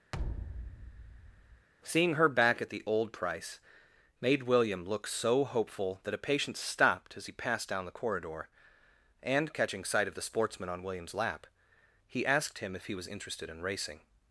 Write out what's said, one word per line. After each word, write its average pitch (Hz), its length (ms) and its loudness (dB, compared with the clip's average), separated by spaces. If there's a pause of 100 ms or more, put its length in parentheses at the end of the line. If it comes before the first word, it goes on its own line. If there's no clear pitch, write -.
(1800)
Seeing 165 320 4
her 156 140 6
back 120 320 6
at 110 80 -4
the 107 180 -6
old 110 260 2
price 85 460 -6 (640)
made 131 220 4
William 113 420 4
look 104 220 -2
so 123 360 2
hopeful 104 640 0
that 104 100 -2
a - 100 -10
patient 143 320 0
stopped - 600 2
as 104 100 -10
he 92 80 -10
passed 117 360 -4
down 95 180 -2
the 87 40 -8
corridor, 85 600 -4 (720)
and 147 320 0
catching 107 280 -2
sight 104 240 2
of 92 80 -8
the 90 60 -8
Sportsman 107 480 -2
on 90 140 -6
William's 92 320 -6
lap, 95 320 -2 (600)
he - 200 -2
asked 143 320 0
him 95 160 -6
if 90 100 -8
he 107 100 -6
was 90 140 -6
interested 95 460 -10
in 80 100 -10
racing. 87 400 -4 (300)